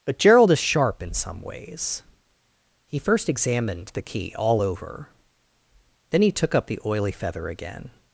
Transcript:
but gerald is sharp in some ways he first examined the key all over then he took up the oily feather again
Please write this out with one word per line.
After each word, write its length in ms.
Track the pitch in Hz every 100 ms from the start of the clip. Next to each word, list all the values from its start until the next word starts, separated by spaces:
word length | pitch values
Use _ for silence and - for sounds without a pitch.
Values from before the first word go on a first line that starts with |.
but 120 | - 131
gerald 340 | 196 240 220
is 80 | 151
sharp 440 | - 156 127 -
in 100 | 90
some 280 | - 92 87
ways 600 | - - - - - - - _ _ _ _ _ _ _ _
he 120 | 147
first 300 | - 220 -
examined 640 | 143 127 120 113 87 101
the 100 | -
key 300 | - 107 87 -
all 240 | 110 113
over 480 | 98 87 - - 147 _ _ _ _ _ _ _ _ _ _
then 100 | 170
he 100 | 208
took 240 | - 156
up 140 | 135 -
the 120 | 117
oily 280 | 107 104 101
feather 340 | - 92 85 82
again 440 | 85 85 87 - _ _